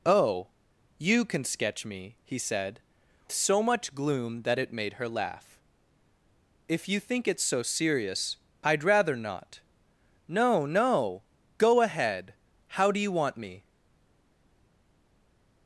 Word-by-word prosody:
"Oh, 90 - +4 0.5
you 225 +9 +4
can 135 - -3
sketch 105 -3 -2
me," 100 +1 -13
he 130 - -7
said, 100 -4 -4 0.5
so 200 +1 +4
much 235 - 0
gloom 130 -5 -3
that 120 +2 +1
it 130 - -2
made 105 -3 -5
her 120 -2 -5
laugh. 115 - -7 1.1
"If 165 +2 -3
you 200 +1 +1
think 250 +3 -3
it's 185 - +1
so 120 - +1
serious, 140 - 0 0.2
I'd 150 0 +2
rather 205 -7 +5
not." 110 -3 -10 0.6
"No, 215 -2 +3
no! 170 - +1 0.3
Go 235 +2 +7
ahead! 230 - -1 0.3
How 195 +2 +3
do 200 - -2
you 205 -1 -1
want 150 -7 0
me?" 100 -4 -13
150 Hz, 125 wpm, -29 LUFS, -, 1.1 s, Go